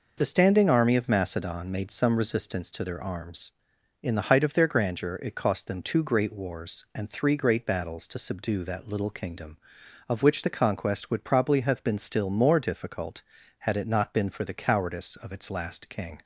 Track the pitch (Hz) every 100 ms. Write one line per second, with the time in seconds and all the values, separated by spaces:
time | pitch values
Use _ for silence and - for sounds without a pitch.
0 | _ - 143 - 185 202 196 120 117 123
1 | 120 104 92 101 90 85 90 95 95 -
2 | 120 113 107 110 - 92 85 - 90 87
3 | 95 87 85 85 - _ _ _ _ _
4 | 127 107 - 139 147 - 160 123 98 87
5 | 90 90 120 - 107 95 - 92 - 165
6 | 151 113 104 104 92 85 85 - - -
7 | 104 - 143 147 131 113 - 92 85 82
8 | - - - 92 - 101 87 90 - 104
9 | 101 - 90 85 78 78 _ - - -
10 | - 117 143 - 180 - 117 98 104 101
11 | - 110 - 131 131 139 120 127 - 104
12 | - 110 98 101 127 165 113 85 - -
13 | 85 - _ - - _ - 101 98 110
14 | 104 113 101 - 98 92 - 107 90 87
15 | - - 101 95 - 95 85 - - -
16 | 87 80